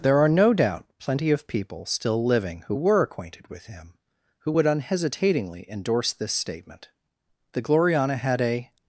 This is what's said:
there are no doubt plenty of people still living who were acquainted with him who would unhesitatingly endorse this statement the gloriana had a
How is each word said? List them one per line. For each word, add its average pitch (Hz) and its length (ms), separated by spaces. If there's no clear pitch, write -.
there 139 160
are 151 120
no 202 260
doubt 113 320
plenty 139 320
of 147 160
people 90 400
still 113 400
living 98 420
who - 80
were 180 280
acquainted - 460
with 87 180
him 82 260
who 156 120
would 156 140
unhesitatingly 151 1040
endorse 113 440
this 107 180
statement - 560
the 123 100
gloriana 151 540
had 123 240
a 120 320